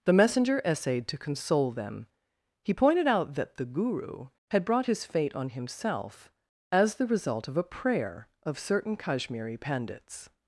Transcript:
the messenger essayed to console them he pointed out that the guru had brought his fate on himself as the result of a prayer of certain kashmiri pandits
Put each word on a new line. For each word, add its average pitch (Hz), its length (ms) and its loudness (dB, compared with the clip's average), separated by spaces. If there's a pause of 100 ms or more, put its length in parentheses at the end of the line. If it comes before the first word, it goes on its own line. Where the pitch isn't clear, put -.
the 180 80 6
messenger 247 520 6
essayed 131 440 0
to 151 80 -6
console 143 540 0
them 107 360 -8 (560)
he 202 100 0
pointed 311 340 4
out 175 280 2
that - 200 -4
the 131 100 -4
guru 131 640 -4 (200)
had 190 160 2
brought 233 220 2
his - 200 0
fate 156 300 -2
on 131 160 -4
himself 123 800 -6 (400)
as 208 260 4
the 254 100 0
result 139 420 -2
of 135 80 -4
a 175 120 0
prayer 123 600 -4 (160)
of 151 140 -4
certain 208 360 -2
kashmiri 117 600 -4
pandits 120 720 -6 (180)